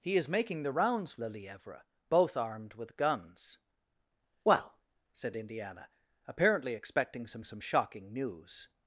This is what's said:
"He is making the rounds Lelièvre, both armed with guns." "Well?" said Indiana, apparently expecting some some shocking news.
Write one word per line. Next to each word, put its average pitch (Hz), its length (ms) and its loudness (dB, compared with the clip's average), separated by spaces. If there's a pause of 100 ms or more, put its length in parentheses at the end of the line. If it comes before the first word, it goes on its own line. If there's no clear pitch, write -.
"He 190 160 2
is 156 100 4
making 180 360 -2
the 143 80 0
rounds 196 480 0
Lelièvre, 98 640 -8 (280)
both 170 280 6
armed 110 380 -4
with 113 220 -10
guns." 120 600 -2 (880)
"Well?" - 340 4 (340)
said 120 220 -6
Indiana, 107 540 -10 (380)
apparently 156 480 2
expecting 120 520 -2
some 113 160 -4
some 104 160 -8
shocking 104 540 0
news. 107 540 -6 (180)